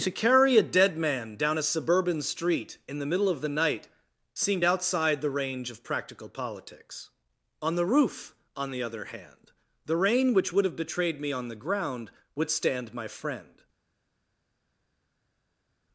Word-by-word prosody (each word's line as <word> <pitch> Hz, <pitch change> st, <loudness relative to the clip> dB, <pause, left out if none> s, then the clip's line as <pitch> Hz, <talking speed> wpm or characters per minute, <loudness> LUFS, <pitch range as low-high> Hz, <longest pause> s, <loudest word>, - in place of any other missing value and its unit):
To -, -, +1 dB
carry 255 Hz, +6 st, +6 dB
a 220 Hz, -, +9 dB
dead 185 Hz, -1 st, +4 dB
man 130 Hz, -9 st, -2 dB
down 150 Hz, +7 st, +1 dB
a -, -, -1 dB
suburban 165 Hz, +1 st, +1 dB
street 170 Hz, +4 st, -2 dB
in 140 Hz, -, -7 dB
the 145 Hz, -, -4 dB
middle 185 Hz, +7 st, +1 dB
of 170 Hz, -7 st, -2 dB
the 150 Hz, -, -1 dB
night 150 Hz, +2 st, 0 dB, 0.5 s
seemed 190 Hz, -4 st, +1 dB
outside 175 Hz, -4 st, +2 dB
the 150 Hz, -, 0 dB
range 130 Hz, -3 st, -4 dB
of 115 Hz, -, -16 dB
practical -, -, -6 dB
politics. -, -, -10 dB, 0.5 s
On 160 Hz, +2 st, -1 dB
the 175 Hz, 0 st, +1 dB
roof, 270 Hz, +8 st, +1 dB, 0.2 s
on 140 Hz, 0 st, -5 dB
the 125 Hz, -1 st, -5 dB
other 115 Hz, -3 st, -6 dB
hand, -, -, -15 dB, 0.4 s
the 160 Hz, +1 st, +1 dB
rain, 245 Hz, +8 st, +3 dB
which 190 Hz, -3 st, +2 dB
would 200 Hz, +1 st, +3 dB
have 185 Hz, -, -2 dB
betrayed 165 Hz, -1 st, -2 dB
me 145 Hz, -1 st, -3 dB
on 125 Hz, -3 st, -4 dB
the 115 Hz, -, -9 dB
ground, 135 Hz, -, -4 dB, 0.2 s
would 160 Hz, +1 st, -1 dB
stand 125 Hz, -7 st, -1 dB
my 115 Hz, -2 st, -7 dB
friend. -, -, -9 dB
160 Hz, 160 wpm, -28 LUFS, 135-185 Hz, 0.5 s, a